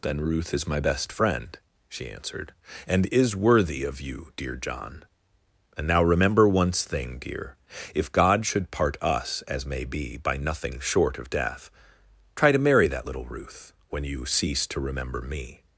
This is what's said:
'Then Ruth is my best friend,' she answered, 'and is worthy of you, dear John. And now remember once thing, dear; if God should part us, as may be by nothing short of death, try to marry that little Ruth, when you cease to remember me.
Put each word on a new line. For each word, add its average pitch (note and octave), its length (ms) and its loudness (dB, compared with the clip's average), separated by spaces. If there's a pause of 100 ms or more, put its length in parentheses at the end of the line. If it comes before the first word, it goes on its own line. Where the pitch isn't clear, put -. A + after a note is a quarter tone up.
'Then D2 200 -2
Ruth D#2+ 320 0
is C#2+ 140 -2
my D2 120 0
best C#2+ 320 0
friend,' E2+ 460 -2 (300)
she - 220 -10
answered, - 440 -10 (340)
'and F#2 200 4
is B2 280 4
worthy F#2+ 480 4
of C2+ 180 -6
you, C2+ 340 -10
dear B1+ 200 -8
John. B1 500 -10 (720)
And D2 100 -4
now E2+ 160 4
remember G2 440 6
once F#2 360 2
thing, B1+ 360 -6
dear; - 360 -10 (400)
if D#2 160 -2
God G2 340 6
should - 260 -2
part D2 300 -2
us, D#2 460 -2
as C2+ 180 -6
may C2+ 200 -4
be B1+ 320 -6
by C2+ 200 -2
nothing C#2 420 -6
short - 380 2
of A#1+ 120 -12
death, C2 400 -4 (680)
try D3 160 6
to C3+ 80 4
marry C3+ 280 6
that C2 200 -4
little B1+ 220 -6
Ruth, - 460 -14 (160)
when C#2+ 160 -4
you C#2 200 -6
cease - 440 -2
to C#2 120 -4
remember B1+ 400 -4
me. C2 420 -10 (140)